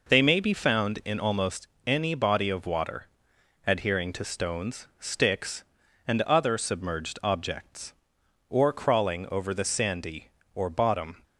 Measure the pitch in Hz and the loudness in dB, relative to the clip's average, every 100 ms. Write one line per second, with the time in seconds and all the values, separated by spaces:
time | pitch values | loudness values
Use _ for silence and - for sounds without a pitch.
0 | - 131 139 175 202 101 139 113 104 107 | 6 6 8 4 2 0 2 2 0 -2
1 | - 104 107 101 95 - - _ - 143 | -4 -2 0 2 0 -2 -16 _ -2 0
2 | 160 156 110 104 101 92 95 87 - - | 0 0 2 2 2 -2 -2 -2 -2 -6
3 | - _ _ _ _ _ - 92 107 95 | -14 _ _ _ _ _ -2 0 2 0
4 | 87 - 101 - 87 85 101 - - _ | -2 -6 -10 -4 -4 -4 -6 -10 -18 _
5 | - - 113 95 - - _ _ _ _ | -12 0 2 2 -6 -12 _ _ _ _
6 | - 113 110 156 135 113 - 87 90 80 | -2 -2 4 2 2 -2 -2 -4 -4 -4
7 | 78 - 104 92 87 - - - - _ | -6 -4 -2 -2 -4 -8 -12 -16 -16 _
8 | _ _ _ _ _ 123 143 143 - 117 | _ _ _ _ _ 2 2 2 2 2
9 | 98 87 - 98 95 95 95 - 107 87 | 2 -2 -4 -4 -2 -2 -2 0 -2 -2
10 | 82 80 - _ _ - 92 82 117 95 | -8 -12 -16 _ _ -6 -4 0 0 0
11 | 80 87 _ | -4 -14 _